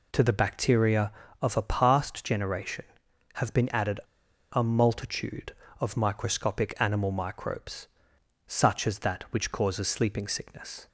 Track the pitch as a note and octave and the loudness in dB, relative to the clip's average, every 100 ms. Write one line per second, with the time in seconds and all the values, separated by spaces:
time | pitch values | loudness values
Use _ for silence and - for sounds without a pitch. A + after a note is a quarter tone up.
0 | _ - A#2+ G2+ G2+ - - A#2 A2 A2 | _ 2 2 4 0 0 4 4 6 4
1 | G#2 - - - B2+ - - - B2 C#3 | 0 -6 -20 -4 0 0 -2 2 6 4
2 | C3+ - - G#2+ G2 F#2+ - - - _ | 2 -10 -4 -2 0 -4 -6 -10 -12 _
3 | _ _ _ - A#2 B2+ B2 A#2 G#2 G2+ | _ _ _ -6 0 2 2 0 0 -4
4 | - _ _ _ _ B2 A2+ A#2 A#2 A2+ | -8 _ _ _ _ 0 2 4 4 4
5 | - - - - - - - - A2+ - | -8 -8 -6 -8 -12 -16 -20 -6 -4 0
6 | G#2+ - A2 - G#2+ G2+ G#2+ - G#2+ G#2 | 0 0 -4 -2 -2 -2 -4 0 0 2
7 | G2+ F#2+ F2+ - - - - - - _ | 0 -2 -4 -6 -6 -6 -10 -16 -16 _
8 | _ _ _ _ _ - A#2 - - G2+ | _ _ _ _ _ 2 2 2 -4 -2
9 | G#2 F#2 - A2+ - - G2+ F#2+ F#2+ - | -4 -6 -6 -4 -4 0 -2 0 -4 0
10 | A2+ G#2+ G2+ - - - - - - | -2 -2 -6 -8 -10 -16 -16 -16 -18